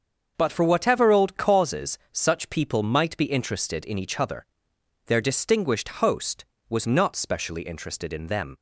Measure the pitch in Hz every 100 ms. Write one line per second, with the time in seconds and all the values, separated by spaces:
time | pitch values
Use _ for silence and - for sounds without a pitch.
0 | _ _ _ - 160 - 170 175 240 247
1 | 226 208 196 - - 196 160 73 139 -
2 | _ - - 165 - - 147 113 104 131
3 | 165 - 147 135 - 101 - 82 - 101
4 | 95 - 127 60 _ _ _ _ _ _
5 | - 117 135 - - 226 160 110 - -
6 | 214 120 - - - _ _ 113 117 135
7 | 196 - - 92 - 85 82 82 87 -
8 | 82 78 82 104 73 67